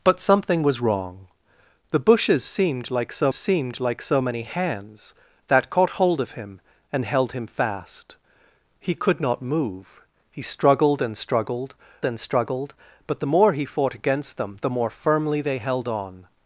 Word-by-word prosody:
But 185 0 +5
something 190 -4 +3
was 140 -4 +2
wrong; 95 -4 -2 0.6
the - - +3
bushes 225 +1 +5
seemed 145 - -1
like 120 -2 -2
so 140 -2 +2
seemed 140 - -1
like 120 -2 -2
so 140 -3 +2
many 125 -2 -2
hands, 110 - -5 0.3
that 130 -1 +4
caught 185 -1 +4
hold 180 -5 +2
of 125 - -3
him, 100 -5 -12 0.3
and 135 -3 -1
held 130 -4 +1
him 125 -3 -6
fast. 100 -4 -5 0.6
He 175 - -2
could 185 +1 +1
not 125 -4 -1
move. 125 - -4 0.3
He - - -11
struggled 145 +1 +4
and 110 -3 -2
struggled 120 +3 -3 0.3
and 115 - -2
struggled, 130 +3 -2 0.3
but 150 - -4
the 150 - -2
more 190 +8 +6
he 145 -1 -3
fought 135 -1 -1
against 140 0 -2
them, 100 0 -6
the 135 - 0
more 120 -3 -1
firmly 155 +2 +1
they 140 -3 -2
held 130 -1 -3
on. 95 -5 -6
130 Hz, 170 wpm, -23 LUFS, 115-150 Hz, 0.6 s, more